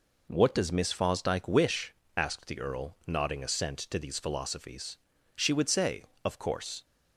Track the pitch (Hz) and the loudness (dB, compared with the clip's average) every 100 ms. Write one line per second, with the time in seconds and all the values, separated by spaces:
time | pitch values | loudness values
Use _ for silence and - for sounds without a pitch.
0 | _ _ - 80 123 - 87 87 87 - | _ _ -6 4 6 6 2 2 0 2
1 | 90 90 - 92 - 107 170 - - _ | 2 2 2 0 4 4 4 0 -6 _
2 | _ - 73 - - 73 67 65 71 - | _ -2 -2 -4 -10 -6 -4 -4 -6 -10
3 | - 78 73 71 67 - 78 69 - 90 | -4 0 0 -2 -4 -2 -2 -4 -6 -6
4 | 73 67 82 69 67 - - 64 - - | -4 -6 -4 -4 -4 -8 -10 -12 -12 -12
5 | _ _ _ - - 143 151 - 160 64 | _ _ _ -2 2 2 2 2 0 -2
6 | - _ 95 - - - - - _ _ | -12 _ -4 -2 -4 -2 -4 -12 _ _
7 | _ | _